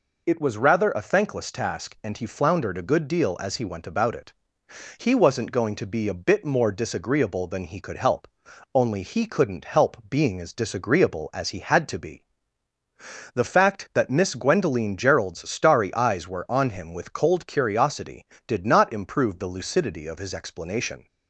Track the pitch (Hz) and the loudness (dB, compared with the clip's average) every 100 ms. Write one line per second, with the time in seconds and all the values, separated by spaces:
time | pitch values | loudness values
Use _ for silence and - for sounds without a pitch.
0 | _ _ - 165 147 104 135 175 208 104 | _ _ -4 0 -2 2 4 6 2 0
1 | - 185 208 92 - - 104 82 - - | 0 0 0 -6 -8 -6 -4 -4 -10 -10
2 | 107 104 107 - 143 175 113 90 85 160 | -10 -8 -8 0 2 2 -2 -6 0 0
3 | 139 170 113 85 98 - 104 82 85 85 | 0 0 0 -2 -6 -6 -8 -8 -6 0
4 | 117 69 - _ _ _ _ - - - | 0 -2 -14 _ _ _ _ -20 -20 -4
5 | 226 262 160 131 113 127 110 101 110 113 | 0 6 6 4 -2 0 0 -2 -4 -2
6 | 104 90 90 143 151 131 110 95 113 101 | -2 0 2 2 2 2 2 0 -4 -4
7 | 95 147 113 92 90 95 87 95 - 87 | -2 0 0 -2 -4 -6 -6 -10 -12 -2
8 | 123 - - _ - - _ 131 120 101 | 0 0 -6 _ -20 -20 _ 2 2 0
9 | 92 226 220 - 117 87 - 156 135 - | -2 -4 -2 0 0 -2 0 2 2 0
10 | - 135 143 92 85 - 113 104 92 160 | -4 0 0 -2 -10 -6 -4 -4 0 4
11 | 120 82 78 92 85 95 - 160 156 90 | 4 0 -8 -8 -8 -10 0 0 0 -10
12 | 82 - _ _ _ _ _ _ _ _ | -10 -16 _ _ _ _ _ _ _ _
13 | - - - 123 117 180 196 196 - 123 | -18 -18 -6 -2 2 4 4 0 -2 0
14 | 113 139 190 120 123 185 175 123 107 92 | 2 2 0 0 2 4 2 0 -2 0
15 | 123 147 95 87 - - 160 139 98 - | 4 4 2 -8 -12 2 4 4 2 0
16 | 120 90 82 92 - 127 135 92 80 87 | 0 0 -6 -8 -2 0 0 -4 -10 -10
17 | - - 151 180 - 147 120 104 147 - | -10 0 2 2 0 0 0 2 0 0
18 | - 60 _ - - 104 98 175 208 107 | -10 -12 _ -20 -4 -2 4 4 4 -2
19 | 92 - 120 87 92 92 - 180 135 82 | -4 -2 -2 -2 -8 -8 -2 -2 -2 -8
20 | 78 82 95 87 - - 85 107 - 62 | -10 -10 -8 -10 -12 -12 -6 -6 -6 -10
21 | _ _ | _ _